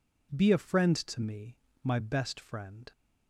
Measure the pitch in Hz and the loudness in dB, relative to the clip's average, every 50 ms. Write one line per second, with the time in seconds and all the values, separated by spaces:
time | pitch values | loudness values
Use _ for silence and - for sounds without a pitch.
0 | _ _ _ _ _ _ 143 139 190 208 196 160 - - - 185 180 175 160 - | _ _ _ _ _ _ 0 4 6 6 6 4 2 0 2 4 4 4 4 2
1 | - - - - 110 107 107 104 104 117 - _ _ _ _ _ _ 127 123 120 | 0 -10 -6 -6 -6 -6 -6 -10 -14 -16 -18 _ _ _ _ _ _ -2 -2 -2
2 | 110 107 139 139 123 - - - - _ - 107 101 95 101 110 120 - _ _ | -2 -2 -4 -4 -4 -4 -10 -14 -14 _ -12 -12 -12 -12 -16 -18 -20 -20 _ _
3 | _ _ _ _ _ | _ _ _ _ _